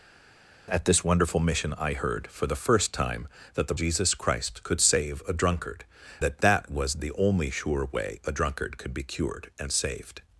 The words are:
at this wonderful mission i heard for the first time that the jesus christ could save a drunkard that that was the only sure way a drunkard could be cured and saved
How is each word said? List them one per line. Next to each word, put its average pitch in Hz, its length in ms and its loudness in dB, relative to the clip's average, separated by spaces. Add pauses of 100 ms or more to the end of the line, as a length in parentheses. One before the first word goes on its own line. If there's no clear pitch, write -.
(720)
at 90 140 0
this - 180 6
wonderful 87 360 4
mission 78 400 2
i 76 140 0
heard 65 340 -4
for - 180 -4
the 73 100 -2
first - 380 2
time 62 340 -2 (280)
that - 140 0
the - 60 0
jesus 82 400 2
christ - 480 -4
could - 180 -2
save 73 480 2
a - 40 -2
drunkard 85 520 -2 (400)
that 71 160 -2
that 101 320 2
was 71 240 -2
the 76 160 -4
only 92 400 2
sure 69 420 -2
way 53 340 -4
a 76 60 -2
drunkard 73 460 -2
could - 160 -10
be 67 80 -6
cured - 480 -4 (100)
and 71 100 -6
saved - 520 -4 (180)